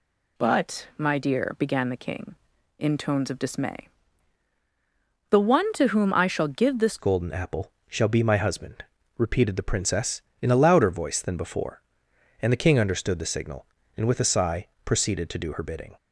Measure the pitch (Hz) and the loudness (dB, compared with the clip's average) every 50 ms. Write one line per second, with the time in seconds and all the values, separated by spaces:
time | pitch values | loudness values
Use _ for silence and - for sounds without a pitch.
0 | _ _ _ _ _ _ _ _ 123 113 - 208 180 - - - - - _ - | _ _ _ _ _ _ _ _ 2 2 2 2 0 -4 -10 -14 -14 -16 _ -4
1 | 151 147 147 143 135 143 131 127 - - - _ 143 139 139 135 127 123 127 - | -2 0 0 0 0 0 0 0 -2 -4 -4 _ -2 0 0 0 0 -2 -4 -6
2 | - - - - - - - _ _ _ _ _ _ _ _ _ - 151 151 139 | -8 -8 -8 -8 -10 -14 -18 _ _ _ _ _ _ _ _ _ -2 -2 -2 -2
3 | - - 143 139 135 - 135 - 131 127 - - 135 98 - - - _ _ _ | -2 -2 -2 -2 -2 -2 -4 -4 -6 -6 -4 -4 -6 -6 -6 -10 -16 _ _ _
4 | _ _ _ _ _ _ _ _ _ _ _ _ _ _ _ _ _ _ _ _ | _ _ _ _ _ _ _ _ _ _ _ _ _ _ _ _ _ _ _ _
5 | _ _ _ _ _ _ - 202 202 214 254 311 392 440 427 - 294 226 208 214 | _ _ _ _ _ _ 4 4 6 6 4 4 4 0 2 2 2 2 4 2
6 | 208 196 - - 180 185 - - 160 147 135 - 226 277 269 226 220 220 - - | 2 2 2 2 2 0 0 0 -2 -2 0 0 0 2 2 2 0 -2 -2 -2
7 | - 98 95 90 87 87 71 90 90 - - 80 - - _ _ _ _ - - | 0 0 0 0 0 -4 -4 -6 -6 -4 -6 -8 -8 -10 _ _ _ _ -2 0
8 | 117 107 113 117 117 113 107 98 107 101 82 - - 71 - - - _ _ _ | 0 2 4 2 4 4 2 2 2 -2 -2 -4 -12 -16 -16 -18 -20 _ _ _
9 | _ _ _ - 120 - - 127 120 104 92 98 92 - - 98 92 - - 98 | _ _ _ -4 -2 0 2 2 2 2 0 -4 -2 -2 -2 -2 0 -2 -2 -2
10 | 117 - - - _ _ _ _ - 123 123 127 147 165 185 165 117 92 82 - | -2 -4 -8 -10 _ _ _ _ 0 2 4 6 6 6 6 6 4 4 2 -2
11 | 80 71 - - - - 92 78 82 - - - - - - _ _ _ _ _ | -6 -4 -6 -6 -4 -4 -4 -4 -6 -6 -4 -6 -6 -6 -10 _ _ _ _ _
12 | _ _ _ _ _ _ _ _ - 113 123 - - 170 151 123 107 98 90 - | _ _ _ _ _ _ _ _ 0 0 0 4 4 4 4 4 2 2 -2 -2
13 | - 104 90 82 82 - - - - 78 71 64 _ _ _ _ _ _ _ - | -2 -2 -2 -2 -4 -6 -6 -6 -8 -8 -12 -14 _ _ _ _ _ _ _ -2
14 | 110 113 127 - - - - 104 90 85 82 87 - _ _ _ _ - 117 - | 0 0 0 0 0 0 2 2 0 0 -2 -4 -8 _ _ _ _ -2 -2 0
15 | - - 98 85 85 - - 92 90 80 - - 80 71 80 73 - - - _ | 0 -2 -2 -4 -4 -6 -6 -8 -8 -6 -8 -8 -8 -8 -10 -12 -14 -16 -18 _
16 | _ _ | _ _